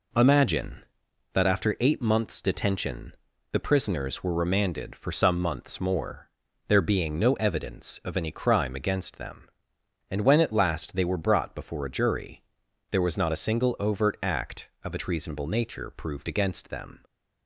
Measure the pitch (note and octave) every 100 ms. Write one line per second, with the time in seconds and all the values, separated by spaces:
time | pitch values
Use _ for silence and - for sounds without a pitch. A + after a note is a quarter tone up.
0 | _ A#2 B2+ C#3+ B2 D2+ G1+ - - _
1 | _ _ _ F#2+ F#2 F#2 A2 - B2+ -
2 | A2+ A2 A2+ - G2 - G2+ G2 D2+ A#1
3 | A1 - _ _ _ G#2+ - C#3+ A#2 D#2+
4 | C2+ - F#2 E2+ E2+ G2 G2 D2+ A1+ -
5 | - - F#2+ F2 F2 C2 - - F#2 F2+
6 | B1+ - - _ _ _ - G#2 E2 G2
7 | D#2+ D2+ A2+ C3+ G#2+ E2 B1 A1+ - -
8 | F#2 F2+ E2 - - G#2+ C2+ C2 F#2 F#2+
9 | - - G#1 - - _ _ _ _ _
10 | _ G2+ G#2+ D3+ D#3+ G#2+ F2+ D#2+ - F#2+
11 | F2+ F2+ G2+ G2 - D2+ - D#2 C#2 C2
12 | A#2+ C2+ G1+ - _ _ _ _ _ G2
13 | F2+ F2+ E2 D#2+ - A2+ B2+ A#2 G#2 G2+
14 | G#2 - G2 D2 A1+ - - _ F2+ E2+
15 | - E2 E2 C#2+ D2 A2 A2+ - A#1 -
16 | D#2+ C#2+ - D#2+ G2 - - B1+ G1+ -
17 | _ _ _ _